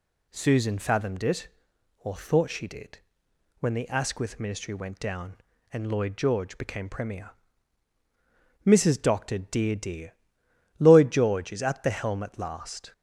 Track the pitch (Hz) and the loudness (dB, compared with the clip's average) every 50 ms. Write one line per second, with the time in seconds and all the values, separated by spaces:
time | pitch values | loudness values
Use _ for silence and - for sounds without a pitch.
0 | _ _ _ _ _ _ _ - - 147 135 131 113 113 101 98 - - 117 110 | _ _ _ _ _ _ _ -2 2 2 4 4 2 0 -4 -4 -2 -2 -2 0
1 | 104 98 95 90 - 123 180 - - - _ _ _ _ _ _ _ _ _ _ | -2 -4 -6 -4 -2 -2 -2 -4 -8 -16 _ _ _ _ _ _ _ _ _ _
2 | _ 107 92 - - - 156 160 165 135 - - 120 101 - - - - - - | _ -10 -10 -10 -4 2 2 2 2 0 -6 -10 -10 -10 -12 -14 -16 -18 -20 -20
3 | _ _ _ _ _ _ _ _ _ _ _ _ - 123 113 113 123 - 127 131 | _ _ _ _ _ _ _ _ _ _ _ _ -4 -2 -2 -4 -6 -4 -4 -4
4 | 131 - - - 123 107 - - 110 101 101 - - - 104 95 98 95 98 _ | -4 -4 -4 -6 -6 -8 -6 -8 -8 -8 -8 -8 -8 -10 -8 -8 -8 -10 -10 _
5 | - 104 92 90 87 95 92 _ _ _ _ _ _ _ - 117 110 110 110 104 | -8 -6 -6 -6 -10 -12 -14 _ _ _ _ _ _ _ -10 -8 -4 -4 -2 -2
6 | 101 98 98 - - 135 123 101 92 92 - - - - - 104 95 98 - - | -2 -4 -4 0 0 0 2 0 -2 -6 -8 -10 -10 -8 -8 -10 -10 -8 -8 -8
7 | 120 113 101 92 101 - - _ _ _ _ _ _ _ _ _ _ _ _ _ | -8 -8 -8 -10 -14 -18 -20 _ _ _ _ _ _ _ _ _ _ _ _ _
8 | _ _ _ _ _ _ _ _ _ _ _ _ _ 196 208 208 - 175 139 - | _ _ _ _ _ _ _ _ _ _ _ _ _ 6 6 6 6 2 0 2
9 | - 131 107 101 - - - 98 92 - - 117 110 110 107 101 - 98 85 80 | 0 0 0 0 -4 -8 -8 -8 -8 -4 -2 -2 0 0 -2 -4 -6 -10 -10 -10
10 | 80 82 _ _ _ _ _ _ _ _ _ _ _ _ _ _ 151 156 165 160 | -14 -16 _ _ _ _ _ _ _ _ _ _ _ _ _ _ 10 10 12 12
11 | 147 120 - 135 123 107 101 92 90 - 104 95 127 131 135 - - 131 104 - | 10 8 4 2 4 4 2 -2 -4 -8 -8 -4 -4 -4 -4 -2 -2 -4 -2 -2
12 | - 110 101 98 104 101 - - - 82 82 85 - - - - - - _ _ | -4 -4 -4 -4 -6 -10 -10 -10 -8 -8 -8 -12 -12 -14 -14 -14 -16 -20 _ _